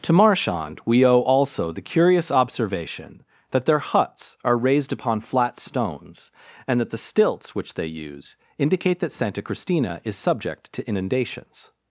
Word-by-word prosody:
To 165 - +2
Marchand 180 - +3
we 120 +3 +5
owe 125 -1 +7
also 130 -8 +1
the 80 - -10
curious 175 0 +3
observation 110 -9 -1 0.3
that 130 -1 0
their 155 -1 +5
huts 145 - -1
are 120 0 +3
raised 135 +3 +1
upon 115 -3 -2
flat 120 +2 -1
stones, 110 - -6 0.3
and 120 -1 +1
that 115 - -3
the - - -6
stilts - - 0
which - - -7
they - - -3
use 75 -3 -11 0.2
indicate 180 +4 +1
that 170 -5 -2
Santa 100 -1 -4
Cristina 120 - -2
is 110 -2 -5
subject 95 - -3
to - - -8
inundations. 105 +5 -4
125 Hz, 155 wpm, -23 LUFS, 100-145 Hz, 0.3 s, owe